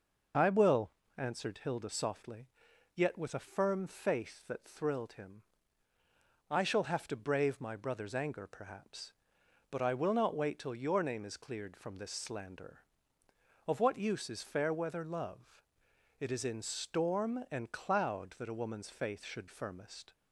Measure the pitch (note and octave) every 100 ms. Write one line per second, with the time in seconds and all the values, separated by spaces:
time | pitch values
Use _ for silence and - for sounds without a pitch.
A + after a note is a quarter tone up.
0 | _ _ _ D3 F3+ G3 G3+ B2 G#2 _
1 | _ - B2+ A#2 A#2+ G2+ C#3+ A#2+ A2 -
2 | A#2 G2+ - A2 B2+ _ - _ _ -
3 | F3+ - D#3 C#3 - - G3 F#3+ F#3 -
4 | G3+ C#3 G#2 - - A#2+ - - D3+ C3+
5 | A2+ - G2 G#2 _ _ _ _ _ _
6 | _ _ _ _ _ D#3 F#3+ A3 D3 E3+
7 | - B2 A2+ C#3 C#3+ C3 A2+ A2 C3 A#2
8 | G#2 B2+ D3 G#2+ G2 - G2+ G2 - -
9 | - _ _ _ _ _ _ C3 B2+ B2+
10 | E3+ A#3 A3 D3+ D3+ - C#3+ A#2+ C3+ G3
11 | D#3 A2+ G2+ - - A2+ G2+ F2+ A2+ F#2+
12 | G2+ - - A2 F#2+ F2+ F#2+ - _ _
13 | _ _ _ _ _ _ - D3+ A#3+ -
14 | G#3 F#3+ - A2 - C#3+ D3+ D#3+ E3 E3+
15 | D#3+ E3+ A2 - - - _ _ _ _
16 | _ _ C3+ B2 B2+ A2 - - - E3
17 | E3+ F#3+ A3+ B3 - C3 A#2 - - G3
18 | D3+ G2 F#2 - A#2 A2+ A2+ A2 G2 -
19 | A#2 G#2 - - F#2+ - A2 F2+ G#2 -
20 | - _ _